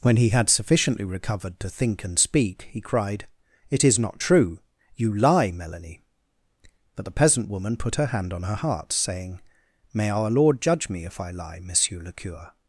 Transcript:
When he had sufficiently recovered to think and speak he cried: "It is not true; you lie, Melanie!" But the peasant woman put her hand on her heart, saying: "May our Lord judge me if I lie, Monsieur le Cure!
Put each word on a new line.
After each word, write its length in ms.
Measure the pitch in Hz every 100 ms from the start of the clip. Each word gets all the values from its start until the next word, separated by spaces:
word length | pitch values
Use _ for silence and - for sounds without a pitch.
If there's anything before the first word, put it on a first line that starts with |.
When 160 | 127 117
he 120 | 117
had 200 | 120 110
sufficiently 560 | - 110 160 - 117
recovered 540 | 98 90 - 104 95 90
to 100 | 92
think 340 | - 120 101
and 140 | 92 87
speak 500 | - 156 104 90 -
he 100 | 110
cried: 460 | - 123 101 104 - _ _ _ -
"It 140 | 135
is 160 | 143 117
not 220 | 110 -
true; 400 | - 175 95 82 _ _ _
you 160 | - 113
lie, 400 | 104 131 180 107
Melanie!" 500 | 87 82 82 82 80 _ _ _ _ _ _ - _ _
But 120 | -
the 60 | -
peasant 360 | 87 151 127 98
woman 300 | 101 101 117
put 180 | 120
her 120 | - 143
hand 260 | 113 92
on 100 | 90
her 120 | 90
heart, 360 | 104 156 90 -
saying: 500 | - - 90 92 90 - _ _ _ _
"May 160 | 107 107
our 200 | 104 107
Lord 320 | 120 151 135
judge 280 | 165 170 -
me 160 | 92
if 160 | 82 -
I 100 | 90
lie, 280 | 90 82 85
Monsieur 400 | 90 87 - 90
le 100 | 87
Cure! 440 | - 95 80 80 _